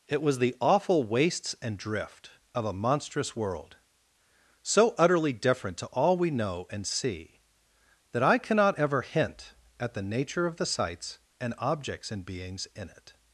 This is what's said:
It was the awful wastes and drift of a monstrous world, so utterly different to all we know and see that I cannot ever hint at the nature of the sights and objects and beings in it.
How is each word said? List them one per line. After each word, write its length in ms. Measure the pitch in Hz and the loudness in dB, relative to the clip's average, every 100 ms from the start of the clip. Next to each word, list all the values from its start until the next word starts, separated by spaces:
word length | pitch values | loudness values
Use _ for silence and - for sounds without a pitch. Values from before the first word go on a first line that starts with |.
| - | -4
It 140 | 143 | 0
was 180 | 151 127 | 0 2
the 160 | 123 - | 0 2
awful 440 | 135 196 - 170 | 4 4 4 2
wastes 520 | 110 117 165 - - - | 4 2 2 0 -8 -8
and 160 | 120 101 | -8 -6
drift 540 | 110 107 78 - - - _ | -4 -4 -6 -12 -20 -20 _
of 120 | 123 | -4
a 80 | 107 | -4
monstrous 640 | 92 113 147 - 147 - 120 | -2 0 0 -2 -6 -6 -4
world, 400 | 101 85 - - _ _ _ _ _ _ _ _ | -4 -4 -10 -20 _ _ _ _ _ _ _ _
so 340 | - 196 226 - | 2 4 4 6
utterly 360 | 175 175 156 | 4 6 2
different 440 | 117 127 127 101 87 | 0 0 0 -2 -8
to 80 | 117 | -6
all 300 | 127 156 180 | 2 2 2
we 120 | 175 | 0
know 360 | 131 104 87 90 | 0 -2 -4 -8
and 160 | 104 95 | -8 -6
see 560 | - - 85 - _ _ _ _ _ _ _ _ | -4 -4 -6 -12 _ _ _ _ _ _ _ _
that 120 | 120 | 2
I 140 | 139 247 | 4 4
cannot 400 | - 214 202 185 | 2 4 4 2
ever 220 | 147 139 | 0 0
hint 520 | - 160 113 - - _ _ - | 0 0 0 -4 -20 _ _ -8
at 140 | 120 | -6
the 80 | - | -4
nature 440 | 98 117 143 - 175 | -4 -4 -2 -2 -4
of 100 | 165 | -2
the 100 | 180 | -4
sights 540 | - 90 87 - - _ _ | -2 -2 -4 -12 -16 _ _
and 140 | 123 117 | -8 -4
objects 540 | 127 160 135 82 - | -2 -2 -6 -10 -8
and 140 | 104 92 | -10 -8
beings 420 | 92 92 95 - - | -10 -10 -10 -12 -12
in 140 | 95 | -14
it. 240 | - - _ _ | -16 -20 _ _